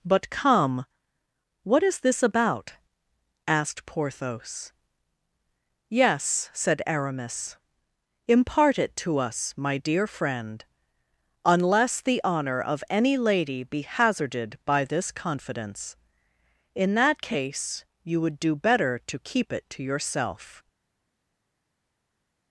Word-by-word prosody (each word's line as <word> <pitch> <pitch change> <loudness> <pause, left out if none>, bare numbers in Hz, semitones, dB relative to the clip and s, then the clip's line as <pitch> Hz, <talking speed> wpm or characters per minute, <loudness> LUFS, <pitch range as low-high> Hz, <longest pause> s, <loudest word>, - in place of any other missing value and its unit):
"But 190 +1 +2
come, 135 - +3 0.8
what 270 - +4
is 380 -2 +2
this 255 0 +2
about?" 230 -1 +1 0.7
asked 150 -1 0
Porthos. 130 -6 -7 1.2
"Yes," 225 - +3
said 160 -5 +1
Aramis, 135 -6 -4 0.7
"impart 255 +4 +5
it - - -1
to 160 -6 -1
us, 125 -3 -3
my 140 0 -2
dear 160 +9 0
friend, 120 - -5 0.8
unless 185 +8 +4
the 255 -3 +1
honor 145 -8 0
of 150 -1 -3
any 250 +8 +3
lady 175 - +1
be 145 +3 -5
hazarded 145 - 0
by 145 -1 +2
this 155 +8 -2
confidence; 120 - -7 0.8
in 190 +2 +1
that 280 +6 +4
case 135 0 -4 0.2
you 165 0 -1
would 165 -3 -2
do 160 0 +1
better 145 - +2
to 145 - -6
keep 250 -2 -3
it - - -7
to - - -11
yourself." 140 +2 -4
160 Hz, 110 wpm, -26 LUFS, 135-225 Hz, 1.2 s, impart